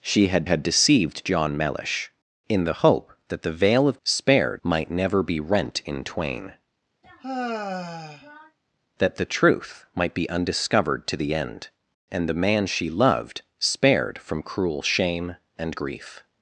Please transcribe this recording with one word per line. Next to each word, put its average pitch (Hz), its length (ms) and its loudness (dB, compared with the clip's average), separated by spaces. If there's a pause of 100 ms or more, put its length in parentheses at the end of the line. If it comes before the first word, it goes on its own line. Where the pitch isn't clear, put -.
She 101 260 4
had 87 200 2
had 80 220 0
deceived 87 600 2
John 78 320 0
Mellish, - 540 -4 (380)
in 95 160 2
the 82 180 -2
hope 120 300 4 (160)
that 87 160 -8
the 82 80 -2
veil 107 360 4
of 127 140 -2
spared - 600 2
might 82 260 0
never 92 320 0
be 82 180 -2
rent 78 460 -2
in 69 180 -6
twain, 67 500 -6 (2500)
that - 180 0
the 90 100 -2
truth - 580 0 (100)
might 87 200 0
be 87 160 -2
undiscovered 87 760 0
to - 100 -6
the 73 160 -2
end, 64 340 -6 (420)
and 87 200 -2
the 80 100 -2
man 101 260 2
she 87 240 -4
loved 82 520 0 (160)
spared - 600 2
from 80 240 -6
cruel 80 400 -4
shame 87 540 -2 (220)
and 82 180 -6
grief. - 480 -10 (200)